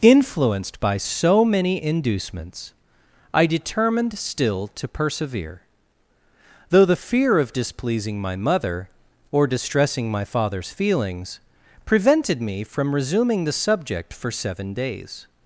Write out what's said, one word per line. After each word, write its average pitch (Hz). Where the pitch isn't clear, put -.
Influenced 170
by 101
so 190
many 190
inducements, 113
I 160
determined 226
still 104
to -
persevere; 123
though 190
the 180
fear 240
of 131
displeasing 110
my 95
mother, 95
or 147
distressing 127
my 101
father's 98
feelings, 104
prevented 214
me 101
from 143
resuming 180
the 147
subject 143
for -
seven 98
days. 113